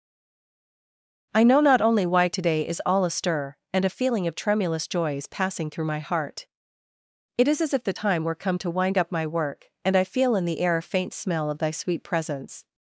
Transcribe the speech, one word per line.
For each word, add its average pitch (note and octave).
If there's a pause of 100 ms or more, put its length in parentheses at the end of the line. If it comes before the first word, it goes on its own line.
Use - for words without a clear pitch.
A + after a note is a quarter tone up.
(1300)
I A3
know B3+
not C#4
only G#3+
why F3+
today E3
is E3+
all F#3
astir, D3+ (160)
and F#3
a F#3
feeling A#3+
of E3
tremulous F#3
joy E3
is C#3
passing F#3
through D#3+
my D3+
heart. D#3 (880)
It B3
is D4
as D#4
if C4
the F#3+
time F3+
were D#3+
come F3+
to F3
wind F#3
up F3
my D#3+
work, D#3 (140)
and F#3+
I F#3
feel B3+
in F3
the E3+
air F3
a E3
faint -
smell D#3+
of D3
thy D#3+
sweet -
presence. D#3 (140)